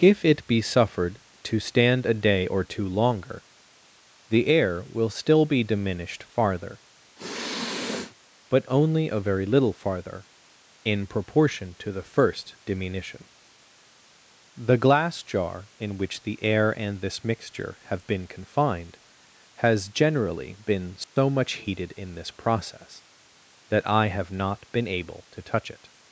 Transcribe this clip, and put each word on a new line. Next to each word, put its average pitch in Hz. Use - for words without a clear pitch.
If 196
it 156
be 117
suffered 98
to 110
stand 123
a 113
day 104
or 95
two 101
longer, 95
the 117
air 101
will 113
still 156
be 143
diminished 98
farther, 101
but 131
only 156
a 107
very 98
little 120
farther, 95
in 101
proportion 104
to 104
the 95
first -
diminution. 95
The 123
glass 143
jar, 92
in 104
which 95
the 107
air 107
and 101
this 95
mixture 98
have 95
been 95
confined, 92
has 107
generally 95
been 92
so 135
much 135
heated 90
in 92
this 85
process, -
that 104
I 107
have 92
not 98
been 120
able 90
to 101
touch -
it. -